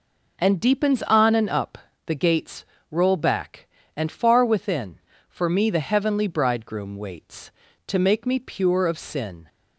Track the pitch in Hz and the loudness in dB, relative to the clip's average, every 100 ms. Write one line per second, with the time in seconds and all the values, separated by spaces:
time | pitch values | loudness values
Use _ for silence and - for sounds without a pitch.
0 | _ _ _ _ 196 185 233 262 285 269 | _ _ _ _ 0 2 2 2 2 0
1 | - 220 220 226 214 147 - - _ _ | 2 4 4 2 0 -2 -4 -10 _ _
2 | - 147 175 165 - - _ _ _ 160 | -8 0 2 2 -2 -20 _ _ _ 0
3 | 185 185 147 107 76 - _ _ _ - | 0 2 0 -2 -4 -18 _ _ _ -6
4 | 160 - 233 240 240 214 - 156 101 80 | -6 0 4 4 4 0 0 -4 -6 -12
5 | _ _ _ - 170 180 220 170 139 208 | _ _ _ -4 0 2 2 0 0 0
6 | 208 208 208 160 127 123 113 107 101 101 | 0 -2 -2 0 0 -2 -4 -8 -6 -8
7 | 101 85 _ - - _ _ _ - 190 | -8 -10 _ -20 -20 _ _ _ -4 0
8 | 185 220 254 254 - - 185 180 180 165 | 2 0 0 -4 -6 -2 0 2 -2 -4
9 | - 143 107 85 80 _ _ | -8 -6 -6 -10 -18 _ _